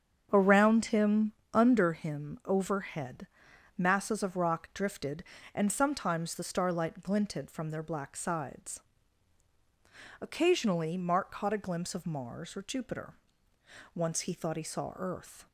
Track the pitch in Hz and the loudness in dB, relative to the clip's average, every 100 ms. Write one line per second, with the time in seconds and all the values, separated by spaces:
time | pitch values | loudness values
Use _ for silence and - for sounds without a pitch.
0 | _ _ _ 208 190 196 214 226 - 214 | _ _ _ 6 8 8 8 6 2 2
1 | 208 214 214 _ _ 220 240 233 175 160 | 4 4 0 _ _ 4 6 6 4 2
2 | 160 147 147 - - 196 185 202 - 165 | -6 -6 -8 -10 0 0 0 -4 -4 -8
3 | 127 - - _ - - _ - 180 196 | -10 -12 -18 _ -20 -20 _ -2 2 2
4 | - 214 196 180 170 165 - - 151 - | 0 -4 -2 0 0 -2 -6 -4 -4 -4
5 | 139 156 - - - - 202 - 277 277 | -8 -8 -14 -20 -10 -2 -2 2 0 0
6 | 190 165 165 - 175 - 180 170 165 - | -2 -2 -4 -8 -4 -2 0 0 -2 -6
7 | 180 208 208 156 139 - 156 156 160 156 | -2 0 0 -4 -10 -8 -8 -8 -6 -8
8 | 139 - - 165 135 - - - _ _ | -8 -8 -4 -4 -6 -12 -14 -16 _ _
9 | _ _ _ _ _ _ _ _ _ - | _ _ _ _ _ _ _ _ _ -20
10 | - - 214 - 339 359 220 170 160 180 | -20 -14 -12 0 4 4 2 0 0 -2
11 | 175 175 - - 202 214 190 170 180 175 | 2 0 0 -4 -2 -2 -4 -6 -4 -6
12 | 170 151 120 123 170 202 - 262 - - | -6 -6 -6 -10 -10 -12 -6 -8 -6 -8
13 | - - _ _ _ _ _ - - 170 | -10 -18 _ _ _ _ _ -20 -14 -4
14 | 165 160 - 175 165 160 156 - 143 - | -2 -2 -6 -6 -4 -6 -6 -6 -8 -6
15 | 185 170 - - - | -6 -8 -12 -20 -20